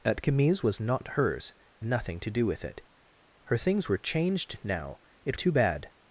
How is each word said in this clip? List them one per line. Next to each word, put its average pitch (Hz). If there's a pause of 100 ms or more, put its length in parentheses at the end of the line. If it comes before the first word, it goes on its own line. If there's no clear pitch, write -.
That 113
chemise 143
was 107
not 117
hers, 92 (300)
nothing 110
to 110
do 117
with 87
it. - (600)
Her 120
things 190
were 98
changed 175
now; 82 (240)
it 135
too -
bad! 95 (200)